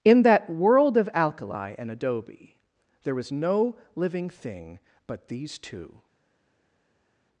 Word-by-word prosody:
In 235 +3 +9
that 220 -7 +6
world 235 - +4
of 215 -2 +3
alkali 105 -12 -3
and 120 -2 -10
adobe 115 -1 -7 0.5
there 140 - -3
was 125 0 -7
no 195 +11 0 0.2
living 180 +1 -4
thing 90 - -14 0.3
but - - -12
these 145 +5 -10
two. - - -16
155 Hz, 120 wpm, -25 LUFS, -, 0.5 s, In